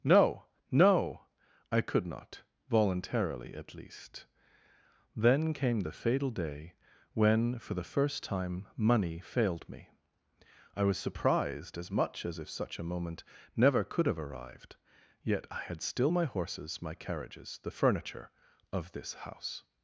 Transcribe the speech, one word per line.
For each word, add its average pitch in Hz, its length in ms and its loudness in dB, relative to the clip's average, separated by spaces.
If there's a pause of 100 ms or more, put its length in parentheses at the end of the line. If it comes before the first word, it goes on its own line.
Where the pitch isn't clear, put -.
No! 139 420 6 (260)
No! 135 540 4 (460)
I 113 100 4
could 101 260 0
not, - 340 -10 (280)
voluntarily, 95 840 0
at - 220 -12
least. - 500 -16 (920)
"Then 139 380 4
came 120 280 0
the 85 100 -2
fatal 135 400 -2
day, 80 420 -6 (400)
when, 113 460 4
for - 160 -6
the 87 140 -4
first 143 340 -2
time, 92 520 -4
money 107 440 2
failed 95 500 -2
me. 76 200 -16 (840)
I 101 80 0
was 98 140 4
surprised 92 800 -2
as 87 140 -8
much - 340 -2
as 85 140 -4
if 76 100 -8
such - 300 -8
a 85 100 -4
moment 87 340 -4 (320)
never 120 280 6
could 160 240 0
have 85 120 -2
arrived. 64 580 -12 (440)
Yet 104 300 0
I - 100 -6
had - 220 -8
still 131 280 0
my 175 140 0
horses, 82 580 -4
my 82 120 -6
carriages, - 680 -8
the - 100 -6
furniture - 600 0 (400)
of 87 220 -4
this - 320 -10
house. - 400 -12 (180)